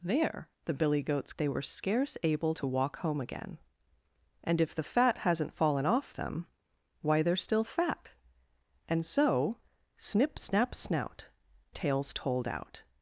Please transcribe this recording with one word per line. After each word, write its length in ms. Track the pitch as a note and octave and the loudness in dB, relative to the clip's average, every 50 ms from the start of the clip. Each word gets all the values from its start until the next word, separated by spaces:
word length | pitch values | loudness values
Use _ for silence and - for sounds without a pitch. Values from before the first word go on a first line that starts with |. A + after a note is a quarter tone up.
| F3 | -2
There 460 | E3+ G#3+ D4+ E4 - - - D3+ _ _ _ _ | 0 0 2 0 0 -2 -6 -12 _ _ _ _
the 80 | - D3 | -6 0
billy 280 | C3 E3 D3 D3+ D3 C#3 | 2 2 2 2 2 0
goats 300 | D3 D3 C#3+ - - - | 0 -2 -2 -2 -6 -4
they 120 | - D3+ C#3+ | -2 -2 0
were 120 | C3+ C#3 | 0 -2
scarce 560 | C#3+ - - - - F#3+ G#3 B3 C#4 - - - - | -4 -4 -8 -4 -2 0 0 0 0 0 -2 0 0
able 320 | D#3+ D#3 D3 - D#3+ | 0 2 2 0 -2
to 140 | D#3+ - - | 0 0 -2
walk 320 | C3+ B2+ C3 C3+ C#3+ - - | 0 2 2 0 0 -2 -4
home 220 | - D#3+ D3 D3 | -2 -2 -2 -2
again; 380 | B2 - - - - - D#3+ - - _ _ _ _ _ _ _ _ _ _ _ _ _ _ _ | -4 -4 -6 -8 -8 -10 -12 -14 -18 _ _ _ _ _ _ _ _ _ _ _ _ _ _ _
and 180 | - - E3+ D#3+ | -2 0 2 2
if 140 | E3 - - | 2 0 0
the 80 | - | -6
fat 360 | D3+ - - A#3+ B3+ B3+ - - | -6 0 2 4 4 4 2 2
hasn't 360 | - F3+ E3+ D#3+ D#3 - - | 0 0 2 2 0 -4 0
fallen 320 | - D#3+ D#3 C#3+ C#3 C3+ | 2 2 2 4 2 2
off 260 | D#3 G#3 C#4 - - | 2 2 2 0 -4
them, 340 | - - - - - D#3+ F3 _ _ _ _ _ _ _ _ _ _ _ | -8 -6 -6 -4 -4 -6 -8 _ _ _ _ _ _ _ _ _ _ _
why 220 | - D3+ D#3 D#3 | 0 2 2 4
they're 140 | D#3 E3+ F3 | 4 2 2
still 280 | - - - G#3+ A3 A3 | 0 0 0 2 0 0
fat; 480 | - - - F4+ E4+ - - _ - - _ _ - _ _ _ _ _ _ _ _ _ _ _ - | 0 -2 -2 0 0 -2 -4 _ -20 -20 _ _ -20 _ _ _ _ _ _ _ _ _ _ _ -2
and 160 | E3+ E3 E3 | 0 0 0
so: 540 | - - C#4 D4+ C4 D3+ B2 C3+ F3+ A#3+ _ _ _ _ _ _ _ _ | 0 2 4 4 4 4 2 2 0 -2 _ _ _ _ _ _ _ _
Snip, 420 | _ - - - G3+ C4 D4+ - - | _ -8 0 2 2 2 2 0 -8
snap, 360 | - - - G3+ A#3 - - | -4 0 2 0 0 0 -2
snout, 540 | - - - D#3+ - A#2 - - - - - _ _ _ _ - - _ _ | -6 -2 0 0 -2 -2 -4 -8 -14 -20 -20 _ _ _ _ -20 -20 _ _
Tale's 400 | - - - D3 C3+ C3+ C#3+ - | -8 -4 -2 0 0 0 0 -2
told 340 | - - - C#3 B2+ B2+ A#2 | -6 -4 -2 -2 -2 0 -2
out. 360 | A#2+ - D2+ - - - - - _ _ _ | -2 -4 -6 -8 -12 -16 -20 -20 _ _ _